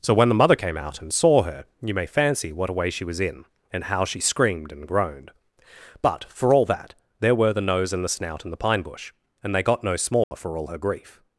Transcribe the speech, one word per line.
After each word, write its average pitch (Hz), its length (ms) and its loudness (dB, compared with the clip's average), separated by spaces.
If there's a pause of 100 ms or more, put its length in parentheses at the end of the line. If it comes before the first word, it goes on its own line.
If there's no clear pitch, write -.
So, 113 140 2
when 117 140 6
the 117 60 4
mother 151 200 6
came 82 220 -6
out 73 240 -10
and 80 120 -8
saw 147 300 6
her, 73 220 -8 (160)
you 110 120 -4
may 90 140 -2
fancy 143 440 0
what 90 200 -4
a - 20 -6
way 90 180 -2
she - 140 -8
was 87 160 -6
in, 82 240 -4 (280)
and 92 120 -6
how 95 220 -2
she - 140 -8
screamed 90 520 -2
and 73 160 -14
groaned; 78 420 -2 (720)
but, - 280 0
for 131 240 4
all 135 120 6
that, - 280 -6 (260)
there 117 160 4
were 110 160 4
the 104 80 -2
nose 92 320 0
and 92 100 -2
the 90 140 -4
snout 80 280 -8
and 87 80 -10
the - 100 -10
pine 110 200 2
bush, - 300 -14 (320)
and 101 100 -2
they 95 80 2
got 117 220 0
no 90 140 0
smaller - 380 0
for 82 200 -8
all 78 120 -6
her 82 100 -8
grief. 92 420 -6 (180)